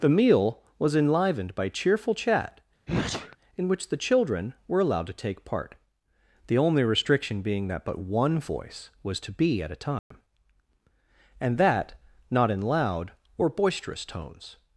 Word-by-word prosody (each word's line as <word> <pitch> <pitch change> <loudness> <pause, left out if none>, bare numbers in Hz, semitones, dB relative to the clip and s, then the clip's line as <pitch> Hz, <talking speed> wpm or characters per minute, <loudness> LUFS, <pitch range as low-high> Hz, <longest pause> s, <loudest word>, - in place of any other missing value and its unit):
The 150 - +5
meal 145 - +5 0.2
was 150 0 +2
enlivened 155 - +2
by 95 -1 -2
cheerful 215 - +1
chat, 225 +1 0 0.9
in 185 -1 -2
which 190 0 -1
the 150 - -2
children 190 - +1
were 185 - +1
allowed 85 - +1
to - - -8
take - - -7
part; - - -6 0.7
the 120 - +2
only 150 +1 +4
restriction 115 -1 +2
being 100 -1 -2
that 90 -4 -6
but - - -5
one 120 - +1
voice - - -9
was 95 -2 -4
to 105 - -11
be 160 +9 +1
at - - -7
a - - -13
time; 140 -7 -6 1.2
and 125 -2 0
that - - +3 0.4
not 125 -2 +4
in 100 -2 -1
loud 105 - 0 0.3
or 165 - +3
boisterous 195 +2 -1
tones. - - -13
140 Hz, 155 wpm, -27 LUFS, -, 1.2 s, The